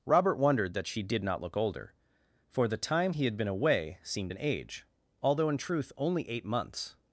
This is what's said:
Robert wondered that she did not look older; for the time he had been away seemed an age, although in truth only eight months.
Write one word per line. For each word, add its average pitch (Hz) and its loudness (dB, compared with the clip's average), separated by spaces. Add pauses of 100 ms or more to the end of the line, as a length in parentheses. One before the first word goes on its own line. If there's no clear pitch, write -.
Robert 175 6
wondered 117 2
that 95 -2
she 110 -4
did 101 0
not 92 0
look 87 -8
older; 101 -2 (560)
for 123 2
the 107 -2
time 170 0
he 147 0
had 107 0
been 107 0
away 98 0
seemed 92 -6
an 92 -6
age, 117 -4 (360)
although 147 2
in 147 0
truth 156 -4
only 165 -2
eight 120 -6
months. - -4 (180)